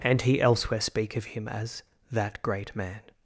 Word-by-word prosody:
And 125 -1 +5
he 130 +3 +5
elsewhere 120 -2 +4
speak 110 0 0
of 115 - -3
him 110 -1 -7
as 110 +1 -6 0.3
"that 105 -3 -2
great 100 +1 -3
man." 100 0 -6
110 Hz, 185 wpm, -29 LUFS, 105-120 Hz, 0.3 s, And